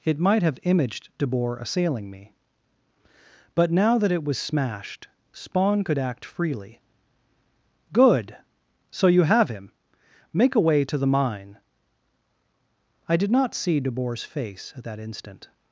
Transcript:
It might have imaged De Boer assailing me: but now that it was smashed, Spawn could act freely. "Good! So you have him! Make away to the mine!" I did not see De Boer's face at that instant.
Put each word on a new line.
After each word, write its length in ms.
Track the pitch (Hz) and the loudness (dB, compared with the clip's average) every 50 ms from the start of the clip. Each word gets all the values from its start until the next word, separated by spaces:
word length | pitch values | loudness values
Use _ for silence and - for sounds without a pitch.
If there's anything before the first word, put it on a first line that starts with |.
| _ | _
It 160 | 160 151 147 | -2 0 2
might 220 | 170 190 214 220 | 2 2 2 4
have 160 | 175 165 127 - - | 2 0 -2 0 0
imaged 460 | 180 185 180 139 120 - - - - _ - | 2 2 2 2 0 -4 -12 -16 -18 _ -4
De 80 | 147 | -4
Boer 300 | 127 127 123 120 120 120 | -2 0 -2 -2 -2 -4
assailing 520 | 117 113 - - 185 175 170 139 113 104 98 | -6 -8 -6 -2 -2 -2 -2 -2 -4 -8 -12
me: 240 | 98 95 98 - _ _ _ _ _ _ _ _ _ _ _ _ _ _ _ _ _ _ _ _ - _ _ _ _ | -14 -16 -18 -20 _ _ _ _ _ _ _ _ _ _ _ _ _ _ _ _ _ _ _ _ -20 _ _ _ _
but 180 | 170 170 165 | 0 2 2
now 280 | 165 180 202 226 240 233 | 4 2 4 4 2 2
that 120 | 208 190 | 2 0
it 140 | 180 170 151 | 0 -2 -2
was 140 | 147 135 - | -4 -4 -4
smashed, 680 | - - - 151 135 123 107 101 101 - - _ - _ _ _ _ _ | -4 -4 -2 -2 -2 -2 -4 -8 -12 -14 -16 _ -20 _ _ _ _ _
Spawn 520 | _ - - - - 185 190 202 208 208 | _ -20 -20 -6 -2 0 0 2 0 0
could 160 | 190 - 151 139 | 0 -2 -2 -2
act 260 | 131 127 120 _ - | -2 -4 -6 _ -14
freely. 560 | - _ - 170 160 139 107 98 98 110 _ _ _ _ _ _ _ _ _ _ _ _ _ _ _ _ _ _ _ _ _ _ _ | -14 _ -4 -4 -4 -4 -6 -8 -14 -20 _ _ _ _ _ _ _ _ _ _ _ _ _ _ _ _ _ _ _ _ _ _ _
"Good! 460 | 151 214 262 247 170 120 101 98 - - _ _ _ _ _ _ _ _ _ _ | 4 6 6 6 6 4 0 -6 -16 -20 _ _ _ _ _ _ _ _ _ _
So 180 | - - - 180 | -2 2 4 6
you 160 | 180 180 165 | 6 6 4
have 260 | 147 208 240 214 135 | 4 4 2 2 0
him! 220 | 113 98 98 101 _ _ _ _ _ _ _ _ _ _ _ _ | -2 -12 -12 -18 _ _ _ _ _ _ _ _ _ _ _ _
Make 220 | - 165 233 262 - | 0 2 2 4 4
away 320 | 240 165 160 156 147 139 | 4 4 4 4 2 2
to 100 | - - | 0 -2
the 100 | 139 135 | 0 0
mine!" 520 | 135 135 139 139 123 107 101 98 101 98 - _ _ _ _ _ _ _ _ _ _ _ _ _ _ _ _ _ _ _ _ _ _ _ _ _ _ _ _ _ - | 2 2 2 0 0 -2 -6 -12 -16 -20 -20 _ _ _ _ _ _ _ _ _ _ _ _ _ _ _ _ _ _ _ _ _ _ _ _ _ _ _ _ _ 0
I 80 | 170 170 | 0 0
did 120 | 196 202 | 2 2
not 240 | 226 262 269 - - | 2 2 2 0 -4
see 240 | - - 185 165 147 | -4 -2 0 0 0
De 120 | 131 131 | 0 -2
Boer's 340 | 117 127 127 123 120 113 - | -4 -4 -4 -4 -6 -8 -10
face 480 | - - 151 123 104 98 - - - - | -10 -8 -6 -6 -6 -8 -12 -16 -16 -16
at 120 | 127 113 | -12 -12
that 160 | 117 110 107 | -10 -10 -10
instant. 480 | 110 110 110 - - 107 95 98 - _ _ _ _ _ | -10 -10 -10 -12 -14 -16 -16 -18 -20 _ _ _ _ _